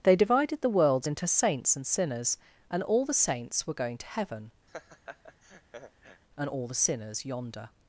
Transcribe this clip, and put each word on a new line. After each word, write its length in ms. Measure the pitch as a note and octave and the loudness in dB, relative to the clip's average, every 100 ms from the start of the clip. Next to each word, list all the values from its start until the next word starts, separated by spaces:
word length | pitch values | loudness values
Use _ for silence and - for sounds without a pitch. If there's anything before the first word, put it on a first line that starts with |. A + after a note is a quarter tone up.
They 120 | G3 | 6
divided 460 | F#3 G#3 B3+ D4 D4+ | 6 6 4 2 0
the 80 | B3+ | 2
worlds 380 | G3 D3+ C3 | 6 6 4
into 220 | D3+ D3 F3 | 0 -4 -2
saints 480 | - A3 C3+ - | 2 2 0 0
and 120 | C#3 C3+ | -2 -2
sinners, 500 | - E3 A#2+ B2 - - _ _ | -2 -2 -2 -4 -4 -10 _ _
and 120 | F3 | -4
all 220 | - A3+ | 2 2
the 100 | C4+ | 2
saints 520 | C#4 - B2 A#2+ - | 0 0 0 -4 -6
were 80 | - | -6
going 240 | D3+ A#2+ A#2+ | -4 -4 -4
to 80 | - | -6
heaven, 440 | - G3 A2 A2 _ _ E3+ _ - - - - _ _ - _ A#2 C3 _ - F#2 _ - | -6 -4 -8 -12 _ _ -18 _ -20 -20 -20 -20 _ _ -20 _ -18 -18 _ -20 -20 _ -8
and 120 | C#3+ | -6
all 180 | C3+ A#2+ | -6 -6
the 60 | |
sinners 520 | B2+ - C3 G#2+ A2 | 0 0 0 -6 -8
yonder. 440 | C3+ B2 A#2+ A2 A2 _ | -6 -8 -8 -10 -14 _